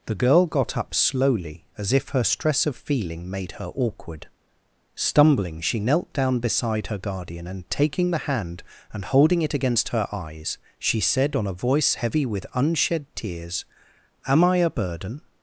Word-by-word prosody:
The 110 Hz, -, -3 dB
girl 140 Hz, -, +4 dB
got 140 Hz, -7 st, -2 dB
up -, -, -5 dB
slowly, 105 Hz, -, +3 dB
as 105 Hz, +3 st, -1 dB
if 135 Hz, -, 0 dB
her 130 Hz, -3 st, 0 dB
stress 150 Hz, +4 st, +3 dB
of 150 Hz, -4 st, -3 dB
feeling 90 Hz, -, -5 dB
made 95 Hz, -2 st, -7 dB
her 90 Hz, -3 st, -9 dB
awkward. 105 Hz, -, -6 dB, 0.7 s
Stumbling, 100 Hz, -, +4 dB
she 110 Hz, +7 st, -1 dB
knelt 140 Hz, +12 st, -1 dB
down 130 Hz, -3 st, 0 dB
beside 115 Hz, -2 st, 0 dB
her 105 Hz, -, -5 dB
guardian 90 Hz, -3 st, -8 dB
and, 95 Hz, -1 st, -11 dB
taking 155 Hz, +5 st, 0 dB
the 160 Hz, -2 st, -4 dB
hand 90 Hz, -10 st, -5 dB, 0.3 s
and 100 Hz, -, -8 dB
holding 155 Hz, +6 st, +3 dB
it 155 Hz, 0 st, -3 dB
against 125 Hz, -4 st, +2 dB
her 110 Hz, -4 st, -2 dB
eyes, 80 Hz, -6 st, -5 dB, 0.2 s
she 110 Hz, -, 0 dB
said 135 Hz, +6 st, +5 dB
on 110 Hz, -7 st, -2 dB
a 95 Hz, -, -4 dB
voice 130 Hz, +10 st, +3 dB
heavy 140 Hz, +5 st, -2 dB
with 105 Hz, -6 st, -5 dB
unshed 150 Hz, +3 st, 0 dB
tears: 85 Hz, -4 st, -5 dB, 0.6 s
"Am 140 Hz, +6 st, +3 dB
I 180 Hz, 0 st, +3 dB
a 175 Hz, -1 st, +2 dB
burden? 100 Hz, -, -7 dB
120 Hz, 170 wpm, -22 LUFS, 95-145 Hz, 0.7 s, said